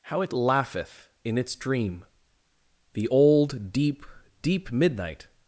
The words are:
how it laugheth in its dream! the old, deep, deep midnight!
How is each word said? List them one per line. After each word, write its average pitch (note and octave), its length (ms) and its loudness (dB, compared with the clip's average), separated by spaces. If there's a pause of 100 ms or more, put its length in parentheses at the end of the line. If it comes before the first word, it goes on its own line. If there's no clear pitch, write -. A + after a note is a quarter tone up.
how G3 180 -4
it F#3 100 -4
laugheth B2 760 -2 (140)
in A2+ 140 -2
its B2 180 -4
dream! A2 500 -4 (880)
the G#2+ 140 -2
old, C#3 680 4
deep, C#3+ 340 -2 (340)
deep F3+ 300 -2
midnight! A#2 560 -2 (200)